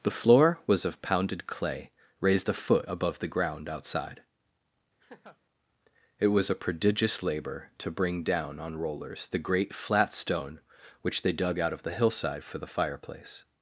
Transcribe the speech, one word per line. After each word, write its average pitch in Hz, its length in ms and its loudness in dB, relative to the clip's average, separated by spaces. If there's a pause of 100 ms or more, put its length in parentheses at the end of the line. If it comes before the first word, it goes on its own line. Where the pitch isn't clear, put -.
The 104 80 2
floor 139 540 6
was 101 180 4
of - 180 -4
pounded 92 440 -2
clay, 73 440 -6 (300)
raised 95 300 2
a 101 40 -2
foot - 340 2
above 87 320 -4
the 90 80 -4
ground 78 420 -4
outside. - 520 -4 (2000)
It 104 100 2
was 101 200 4
a 95 60 2
prodigious 104 680 0
labor 76 460 -4 (100)
to 92 120 -6
bring 87 320 -2
down 78 360 -2
on 80 180 -8
rollers 76 540 -6
the 92 80 -2
great 92 360 0
flat 104 400 2
stone 78 460 -2 (420)
which - 200 0
they 95 100 2
dug 87 260 0
out 82 140 0
of 78 100 -8
the 85 100 -6
hillside 87 520 0
for - 160 -10
the - 80 -8
fireplace. - 800 -6 (160)